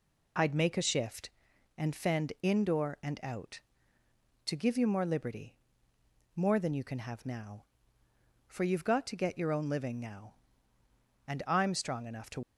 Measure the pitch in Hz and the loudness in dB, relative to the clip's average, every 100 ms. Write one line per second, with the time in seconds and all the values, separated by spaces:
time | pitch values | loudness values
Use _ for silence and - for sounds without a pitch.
0 | _ _ _ - 160 147 165 185 - 143 | _ _ _ 2 2 4 2 2 2 0
1 | 113 - - _ _ _ _ - 156 147 | -2 -8 -16 _ _ _ _ -2 -2 0
2 | 185 160 156 - 185 208 196 156 147 143 | 0 2 0 0 2 4 4 4 2 -2
3 | 143 147 135 117 - - _ _ _ _ | -6 -4 -6 -6 -8 -16 _ _ _ _
4 | _ _ _ _ - 151 226 240 233 196 | _ _ _ _ -6 0 2 4 2 4
5 | 180 160 123 110 - _ _ _ _ _ | 2 0 -2 -8 -14 _ _ _ _ _
6 | _ _ _ - 185 214 175 143 127 123 | _ _ _ 0 2 4 2 -2 -2 -6
7 | 113 117 127 117 104 104 _ _ _ _ | -6 -6 -6 -8 -10 -14 _ _ _ _
8 | _ _ _ _ _ - 180 185 185 240 | _ _ _ _ _ -2 0 2 2 2
9 | - 185 180 - 165 151 147 143 131 120 | 0 -2 -2 0 0 0 0 -2 -2 -6
10 | 113 101 110 _ _ _ _ _ _ _ | -8 -10 -16 _ _ _ _ _ _ _
11 | _ _ - 143 - 175 196 180 - 120 | _ _ -8 -6 2 2 4 0 -2 -4
12 | 117 113 110 - 123 | -4 -10 -8 -8 -8